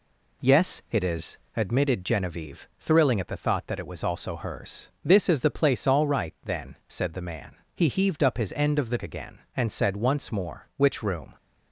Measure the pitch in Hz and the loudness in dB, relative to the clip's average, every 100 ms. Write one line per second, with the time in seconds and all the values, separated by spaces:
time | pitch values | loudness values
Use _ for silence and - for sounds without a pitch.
0 | _ _ _ _ 123 143 185 - _ - | _ _ _ _ 4 4 4 -2 _ 0
1 | 90 82 - - _ - 98 123 147 113 | 0 -2 -6 -10 _ -4 0 0 2 0
2 | 92 110 92 82 78 - - _ - 160 | 0 0 0 -4 -8 -12 -18 _ 2 4
3 | 147 110 90 92 - 95 - 98 80 90 | 6 2 -2 -4 0 -2 -2 -6 -6 -4
4 | 101 85 - 85 92 67 - - - _ | -2 -2 -4 -6 -6 -8 -8 -8 -10 _
5 | 139 202 - 147 147 - 151 123 - 139 | 4 4 4 2 0 0 0 2 2 2
6 | 151 135 82 _ 113 85 65 - _ - | 2 -2 -4 _ -6 -6 -6 -18 _ -4
7 | 87 85 87 78 - - _ - 160 180 | -4 -4 -8 -8 -12 -20 _ 0 0 2
8 | 196 156 139 - 101 - 147 143 117 117 | 0 2 0 2 -4 0 0 0 0 -4
9 | 87 82 - - _ - 113 - 107 101 | -4 -10 -12 -18 _ -2 -2 2 0 2
10 | 120 143 - 104 87 - - - 139 - | 0 0 -2 -4 -4 -8 -16 2 2 2
11 | 104 85 - - _ _ _ | -4 -4 -8 -20 _ _ _